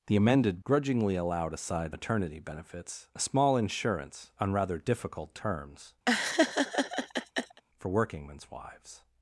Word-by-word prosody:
The 105 - +3
amended 105 -3 +5
grudgingly 130 -8 +2
allowed 85 -2 -2
aside 80 -1 -4
maternity 85 0 -3
benefits, 80 +2 -12
a - - -14
small 135 0 +4
insurance, 110 -5 -2
on 100 -2 0
rather 95 -4 0
difficult - - -4
terms, 70 0 -7 1.9
for - - -6
workingmen's 75 -8 -3
wives. - - -16
95 Hz, 110 wpm, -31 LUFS, 80-115 Hz, 1.9 s, amended